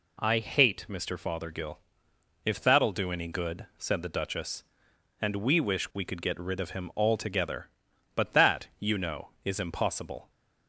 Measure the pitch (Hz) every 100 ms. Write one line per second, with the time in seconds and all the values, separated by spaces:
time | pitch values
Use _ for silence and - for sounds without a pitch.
0 | _ - 110 117 117 - 127 - - 92
1 | - 90 92 82 82 82 78 76 _ _
2 | _ _ _ _ - 104 127 143 120 92
3 | 92 87 85 87 85 85 98 _ - 92
4 | 85 78 78 85 80 - _ _ _ _
5 | _ _ 107 101 110 170 113 95 - 101
6 | 92 85 90 87 90 92 87 95 90 -
7 | 110 110 101 95 82 67 - _ _ _
8 | _ - 107 151 156 73 - _ 104 104
9 | 85 73 - _ - 95 85 - 104 -
10 | 87 64 - _ _ _